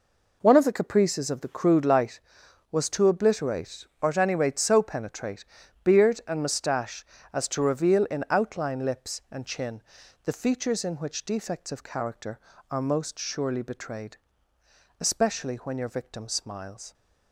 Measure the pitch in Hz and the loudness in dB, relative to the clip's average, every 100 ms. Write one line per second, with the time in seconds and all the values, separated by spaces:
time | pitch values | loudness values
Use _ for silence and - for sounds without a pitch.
0 | _ _ _ _ 208 277 277 - 185 208 | _ _ _ _ 6 8 6 -2 2 4
1 | 190 - 143 131 135 - 175 160 139 135 | 4 0 -4 -6 -8 0 4 6 6 4
2 | 120 - _ _ - _ _ 160 - - | 4 -8 _ _ -20 _ _ -4 -2 4
3 | 196 185 214 208 139 101 - - - _ | 4 6 2 2 -2 -4 -8 -16 -20 _
4 | 156 160 190 175 139 - - 220 220 127 | -2 2 2 2 0 0 4 4 2 -6
5 | 110 - 110 101 - - - _ 180 196 | -8 -8 -10 -10 -16 -20 -20 _ 4 6
6 | 220 233 - 160 143 - 151 135 113 - | 6 2 -6 -4 -2 -2 -2 -2 -4 -14
7 | _ - - 139 - - 139 131 170 196 | _ -20 -8 -6 -4 0 0 2 2 2
8 | 208 147 - 185 220 185 143 131 135 127 | 2 -4 0 0 0 -4 -6 -2 -4 -4
9 | - - _ 135 127 - 123 113 _ - | -8 -14 _ -14 -10 -8 -8 -8 _ -20
10 | - _ - - 247 254 247 226 180 156 | -20 _ -8 -2 -2 -2 -2 -4 -4 -6
11 | 151 - - 220 - 170 - 139 - 135 | -8 -8 -6 -6 -4 -10 -8 -12 -8 -6
12 | 117 - 107 113 _ - _ 135 135 151 | -6 -6 -12 -12 _ -20 _ -4 -2 -2
13 | 156 - - - 135 127 123 123 - 110 | -4 -10 -8 -4 -4 -4 -6 -12 -10 -12
14 | 110 - _ _ _ _ _ _ _ _ | -12 -18 _ _ _ _ _ _ _ _
15 | - - 226 - 135 123 - 131 123 127 | -6 0 -2 -2 -8 -8 -8 -6 -4 -6
16 | - 113 113 - - 101 95 101 - _ | -10 -16 -8 -8 -8 -12 -12 -16 -20 _
17 | _ _ _ | _ _ _